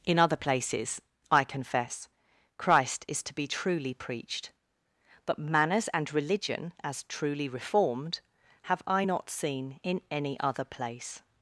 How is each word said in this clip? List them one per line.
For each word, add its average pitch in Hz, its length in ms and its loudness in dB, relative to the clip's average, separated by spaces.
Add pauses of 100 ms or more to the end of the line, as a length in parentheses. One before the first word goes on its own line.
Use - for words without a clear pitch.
In 170 120 4
other 165 180 6
places, 127 640 -2 (280)
I 143 140 8
confess, - 640 -4 (480)
Christ 143 500 4
is - 160 -4
to - 100 -10
be 143 140 -4
truly 143 480 -2
preached; - 580 -8 (760)
but - 140 0
manners 160 500 4
and 151 240 -2
religion 151 600 -2 (100)
as 143 200 -6
truly 147 460 -4
reformed 139 720 0 (420)
have 185 240 0
I 190 180 2
not 190 260 0
seen 135 540 -4
in 180 260 -2
any 143 300 -2
other 135 240 0
place. - 580 -8 (200)